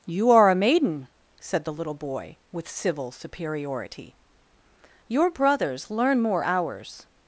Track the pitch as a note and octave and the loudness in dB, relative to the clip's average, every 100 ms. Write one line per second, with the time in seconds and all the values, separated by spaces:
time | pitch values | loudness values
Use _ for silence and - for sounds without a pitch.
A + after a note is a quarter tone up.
0 | - E3+ A#3 A#3 G3+ F#3 G#3 E4+ B3+ D3+ | -6 0 6 8 8 6 4 4 2 -2
1 | C3 _ _ _ - E3 D#3 D3+ D#3+ D3 | -10 _ _ _ -4 -4 -2 -6 -8 -6
2 | C#3+ C3 E2+ - _ F3 - - F#3+ D3 | -6 -6 -8 -18 _ -12 -10 -4 -4 -2
3 | B2+ - E3 - D#3+ D3+ C#3+ C3 F#2+ - | -8 -10 -14 -8 -6 -6 -4 -6 -8 -14
4 | - _ _ _ _ _ _ _ - _ | -18 _ _ _ _ _ _ _ -20 _
5 | _ A#3+ F4 E4 C#4 C#4+ D#3 C3 - G#3+ | _ 0 0 2 2 2 -2 -4 -6 -2
6 | B3+ C4 A3+ F3+ - F3+ D#3+ G2 G#2 - | 0 2 0 0 0 -2 -2 -8 -14 -18
7 | - _ | -20 _